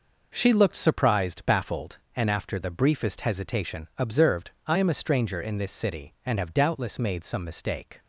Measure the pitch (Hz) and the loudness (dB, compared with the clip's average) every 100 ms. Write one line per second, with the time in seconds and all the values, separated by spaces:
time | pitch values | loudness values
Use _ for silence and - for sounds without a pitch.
0 | _ _ _ - 247 214 202 - - - | _ _ _ 2 4 6 4 4 2 4
1 | 123 104 92 - - 104 - 80 78 - | 4 4 0 -2 2 2 2 -6 -6 -16
2 | _ - 107 104 - 95 87 87 135 151 | _ -2 0 0 -2 -4 -4 2 2 2
3 | 107 - 123 92 95 113 - 82 80 - | -2 -2 -4 -4 -2 -4 -4 -8 -10 -6
4 | 120 113 156 87 - _ - 175 190 147 | -2 4 4 2 -6 _ -2 0 2 0
5 | - 135 110 90 110 104 98 - 107 80 | 0 0 0 -4 -4 -4 -4 -2 -4 -4
6 | 71 _ - 104 85 104 147 156 120 - | -12 _ -4 -4 0 2 2 0 -6 -4
7 | 113 90 - 107 87 - - 80 - - | -2 -2 -4 -6 -6 -6 -4 -6 -10 -20